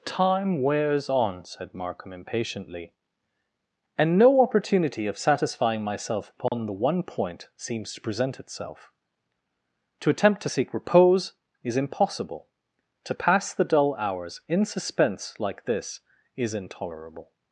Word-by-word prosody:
"Time 190 -4 +1
wears 145 0 +1
on," 105 -9 0
said - - -13
Markham 90 +1 -9
impatiently; 90 -3 -7 1.0
"and 165 +4 +4
no 260 +4 +9
opportunity 190 - +1
of 100 - -3
satisfying 115 -6 +1
myself 105 -1 -5
upon 120 -2 -4
the 105 - -5
one 155 - 0
point 85 - -7
seems 115 -3 -7
to - - -12
present 125 +4 -3
itself. - - -12 1.1
To - - 0
attempt 205 +6 +4
to - - -3
seek 130 - -2
repose 180 +1 +5 0.3
is 120 0 -4
impossible; 140 +9 -2 0.6
to - - -4
pass 195 +3 +2
the 185 - +2
dull 145 -3 +3
hours 90 -5 -5
in 180 +6 +2
suspense 190 -3 -2
like - - -5
this - - -4 0.3
is 120 -4 -3
intolerable!" 80 -5 -10
135 Hz, 130 wpm, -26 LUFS, -, 1.1 s, no